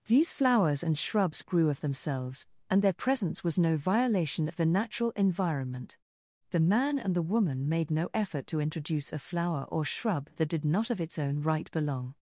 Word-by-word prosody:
These 270 +9 +4
flowers 215 - +3
and 160 -3 0
shrubs 190 0 +1
grew 170 -4 +2
of 145 - -3
themselves, 135 -2 -2 0.2
and 195 +1 +4
their 195 -1 +3
presence 245 -1 -1
was 170 0 +2
no 165 -2 +4
violation 185 - +1
of 165 +2 -5
the 165 -2 +1
natural 225 +6 +1
environment. 160 - -1 0.5
The 170 - +1
man 250 - +3
and 190 -7 -2
the 175 - +2
woman 160 - 0
made 165 -1 0
no 160 +3 0
effort 190 -11 -2
to 155 -3 -1
introduce 150 -1 -2
a 155 - -3
flower 170 -2 -3
or 155 - -1
shrub 155 - -2
that 160 -2 0
did 160 -2 -3
not 210 +11 +1
of 210 -7 -1
its 165 0 -4
own 145 0 -1
right 155 +1 -1
belong. 140 -4 -3
165 Hz, 190 wpm, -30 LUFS, 150-195 Hz, 0.5 s, These